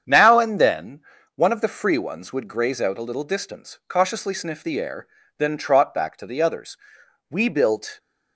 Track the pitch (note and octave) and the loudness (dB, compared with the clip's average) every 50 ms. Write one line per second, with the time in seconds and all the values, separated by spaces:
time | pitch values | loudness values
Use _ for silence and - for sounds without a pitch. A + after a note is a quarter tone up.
0 | _ A#2+ C3+ D#3 G3+ A3 A#3 A#3 A#3 A3 G#3+ F3+ C#3 A2 E2+ D#2 E2 G#2+ C#3 D#3 | _ 4 6 8 8 8 8 6 4 0 2 4 4 4 2 0 -8 -14 -18 -20
1 | _ _ _ _ _ _ _ - D#3+ F#3+ A#3 G#3+ A3 G#3 - - - G3+ E3 A#2+ | _ _ _ _ _ _ _ 0 2 2 2 0 -4 -6 -6 -4 -2 0 0 0
2 | F2 D2 D#2 E2 F2+ - - C3 A#2 F#2+ G#2 A2+ A#2+ B2+ C3 - A2+ F#2+ G2 A2 | -2 -6 -10 -10 -14 -8 -8 -8 -8 -6 -4 -2 -2 -2 -2 -2 -2 -4 -2 -4
3 | A#2 A#2 A#2 C3+ D3 D3 F#3+ G3 - - - - _ - - _ _ _ - - | -8 -8 -8 -8 -6 -6 -6 -6 -6 -12 -16 -18 _ -20 -20 _ _ _ 0 0
4 | F#3 - A#3+ G#3 - G3+ F#3+ - - E3+ D#3 D#3 _ E3 D3 A2 E2+ C2 C2 F2 | 0 0 -2 -8 -8 -8 -8 -6 -8 -10 -10 -8 _ -6 -4 -4 -4 -6 -8 -12
5 | - _ _ _ _ _ _ _ D3 D3+ D3+ D3+ - - C#3 C3+ D3 - - - | -16 _ _ _ _ _ _ _ -4 -4 -4 -6 0 4 4 4 4 4 -2 -6
6 | D#2+ D#2+ _ - G#2 F#2 B2 C#3+ D#3+ E3 - C#2+ A1+ - - _ _ - - _ | -6 -6 _ -14 -14 -10 -4 -2 -2 -2 -2 -6 -12 -18 -20 _ _ -20 -20 _
7 | _ _ _ _ _ _ C3 F#3 A#3 A#3 D#3+ D3 B2+ A2 A2 G#2 - - - _ | _ _ _ _ _ _ -4 -2 -2 -2 0 2 2 2 2 -2 -6 -16 -18 _
8 | _ _ _ _ _ _ _ | _ _ _ _ _ _ _